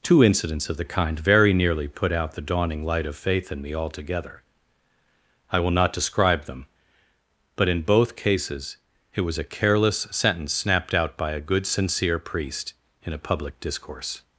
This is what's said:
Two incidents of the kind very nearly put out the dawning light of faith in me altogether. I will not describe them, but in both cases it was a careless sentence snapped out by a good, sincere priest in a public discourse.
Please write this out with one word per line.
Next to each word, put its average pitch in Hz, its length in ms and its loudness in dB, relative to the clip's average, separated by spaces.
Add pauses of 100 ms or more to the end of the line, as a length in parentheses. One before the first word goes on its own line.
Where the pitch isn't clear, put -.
Two 165 200 8
incidents 82 460 2
of 78 80 -4
the 85 80 -6
kind 80 340 -2
very 101 340 6
nearly 85 340 2
put 87 240 -2
out 82 220 -2
the - 80 -10
dawning 82 420 -2
light 80 220 -2
of 73 100 -8
faith - 360 -2
in 71 100 -6
me 73 140 -8
altogether. 80 680 -6 (1080)
I 92 80 2
will 87 120 2
not 90 220 4
describe 90 520 2
them, 67 220 -12 (880)
but 92 140 2
in 85 120 0
both 104 340 2
cases 87 600 -2 (380)
it 104 80 -2
was 82 160 -2
a 82 60 -4
careless 104 680 2
sentence 85 420 -2
snapped 92 420 0
out 82 220 0
by 78 160 -2
a 76 80 -4
good, 95 260 0
sincere 92 520 0
priest - 560 -8 (280)
in 82 100 -8
a 76 60 -6
public 76 420 -4
discourse. - 640 -10 (160)